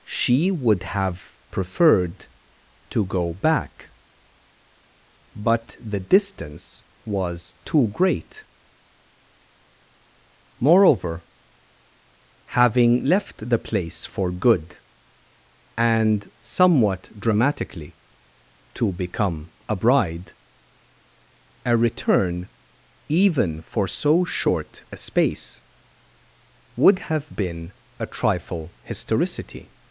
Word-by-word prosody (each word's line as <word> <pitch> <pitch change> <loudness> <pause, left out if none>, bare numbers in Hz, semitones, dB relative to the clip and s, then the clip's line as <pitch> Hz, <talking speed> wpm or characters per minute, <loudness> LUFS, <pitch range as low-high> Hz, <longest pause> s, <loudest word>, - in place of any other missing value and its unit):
She 150 +10 +1
would 115 - +1
have 95 -2 -4
preferred 95 - +2 0.6
to 105 - 0
go 90 -3 -2
back, 155 - -1 1.5
but 115 +2 -1
the 105 -3 -4
distance 190 - 0 0.2
was 90 -5 -3
too 145 -8 +3
great; 180 - -1 2.1
moreover, 120 - +4 1.3
having 120 0 +4
left 155 - -1
the 115 -2 +3
place 85 -3 -1
for 95 -2 -3
good, 90 -3 +1 1.0
and 110 -3 +2
somewhat 120 - +2
dramatically, 105 - -1 0.8
to - - 0
become 90 -3 -4 0.2
a 110 - +1
bride, 95 -6 +1 1.3
a 120 -1 +3
return, 95 -6 0 0.6
even 150 - +2
for 95 +3 -2
so 155 - +4
short - - -2
a - - -9
space, - - 0 1.1
would 195 -1 +5
have 155 -2 -4
been 85 -3 -5 0.3
a - - -2
trifle 85 0 -3
historicity. - - -2
105 Hz, 80 wpm, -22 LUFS, 90-135 Hz, 2.1 s, would